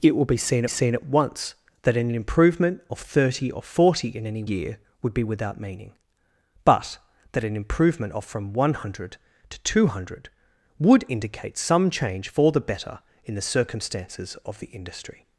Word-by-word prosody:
It 160 Hz, -, +7 dB
will 145 Hz, -, +2 dB
be 125 Hz, -1 st, +1 dB
seen 120 Hz, +1 st, +1 dB
seen 120 Hz, 0 st, +1 dB
at 125 Hz, -, -3 dB
once 145 Hz, -1 st, 0 dB, 0.3 s
that 125 Hz, -, +3 dB
an 120 Hz, 0 st, 0 dB
improvement 170 Hz, -, +3 dB
of -, -, -9 dB
thirty 130 Hz, -2 st, +1 dB
or -, -, -10 dB
forty 170 Hz, -8 st, +3 dB
in 110 Hz, -1 st, -9 dB
any 110 Hz, 0 st, -7 dB
year 105 Hz, +1 st, -5 dB, 0.2 s
would 125 Hz, -4 st, -3 dB
be 120 Hz, -, 0 dB
without 110 Hz, -2 st, -5 dB
meaning, 95 Hz, -3 st, -12 dB, 0.7 s
but -, -, +4 dB, 0.3 s
that -, -, -2 dB
an 105 Hz, -1 st, -4 dB
improvement 115 Hz, +2 st, 0 dB
of 105 Hz, -2 st, -7 dB
from 100 Hz, -3 st, -9 dB
one 140 Hz, +5 st, +2 dB
hundred 100 Hz, -5 st, -10 dB, 0.3 s
to -, -, -14 dB
two 215 Hz, -1 st, +4 dB
hundred 90 Hz, -, -8 dB, 0.5 s
would 240 Hz, +8 st, +7 dB
indicate 110 Hz, -4 st, -7 dB
some 175 Hz, +2 st, +3 dB
change 95 Hz, -, -4 dB
for 150 Hz, +7 st, +4 dB
the 145 Hz, -2 st, +1 dB
better 110 Hz, -4 st, -7 dB, 0.3 s
in 110 Hz, -, -9 dB
the 100 Hz, -, -4 dB
circumstances 110 Hz, -7 st, -4 dB
of -, -, -11 dB
the -, -, -13 dB
industry. 90 Hz, -2 st, -15 dB
120 Hz, 175 wpm, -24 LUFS, 105-150 Hz, 0.7 s, It